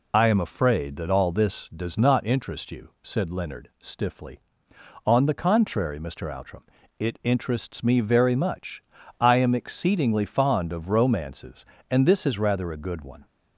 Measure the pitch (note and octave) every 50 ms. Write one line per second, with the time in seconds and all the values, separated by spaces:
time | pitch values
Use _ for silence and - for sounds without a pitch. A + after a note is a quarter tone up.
0 | _ _ - G#2+ A2+ A2+ G#2+ G2 F2 - - - C3 B2+ A#2 E2+ C#2+ C#2+ C#2+ D#2+
1 | E2 E2+ F#2+ G2 F#2+ F2+ E2+ G#2 G#2+ G2 - - - - E2+ D#2 F2+ F2 - G#2
2 | A#2 C#3 C#3 A2 - G#2+ B2 C3+ - - D2+ - - - - B1+ - - _ _
3 | _ - - A#2 G2 E2 F2 F2+ F2 D#2 C#2 B1 - - _ _ _ - - -
4 | G#2+ F#2 _ - D#2+ - - _ _ _ _ _ _ _ _ - - - - -
5 | _ G#2+ A#2 B2 C#3 D3 - - - F3 G3+ A#3 A3 - - A2 F2+ D2+ D2 D2+
6 | D#2+ E2+ - - F2+ D#2 C#2 C2 - - - - _ _ _ _ _ _ _ _
7 | G#2+ A2+ - - - A#2+ B2 A#2+ - - B2 A#2 - - - - - A#2 B2 B2
8 | A2 G#2 A#2+ A#2 B2 B2+ B2 B2+ E3 F#3 - - - - - - _ _ _ -
9 | - - _ _ B2 B2 B2 B2+ B2+ B2 B2 B2 _ - - - - F3+ G#3 F#3
10 | C#3+ A#2+ G#2+ G#2+ G#2 - _ - C3+ C#3+ A#2+ F#2+ E2+ E2 E2+ E2+ E2 F2+ G#2 A2+
11 | A#2+ C3 A#2 F2+ D2+ C#2+ C#2 - - B1+ - - - _ _ _ _ _ B2+ C3
12 | C3+ D3+ G3 - - C#3+ A#2 G2 G#2+ G#2 G2+ F#2 F#2 F2 D#2+ D#2 D2+ F#2 F2 D#2+
13 | D2 C2+ C2+ D2 - _ _ _ _ _ _